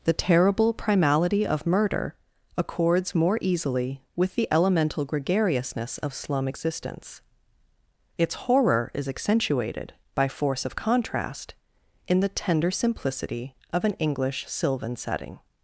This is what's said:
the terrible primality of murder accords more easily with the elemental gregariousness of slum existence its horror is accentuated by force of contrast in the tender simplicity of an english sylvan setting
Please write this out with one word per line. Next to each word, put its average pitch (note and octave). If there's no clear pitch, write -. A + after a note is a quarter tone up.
the E3
terrible F#3+
primality F3+
of D3+
murder G3
accords F3
more F3
easily C3+
with F3+
the A#3
elemental D#3+
gregariousness C#3+
of C#3
slum C3+
existence -
its E3
horror F3+
is C3+
accentuated C3+
by C3+
force C3+
of B2+
contrast -
in F#3
the G3
tender E3+
simplicity C3+
of F3
an G#3
english C3+
sylvan B2
setting -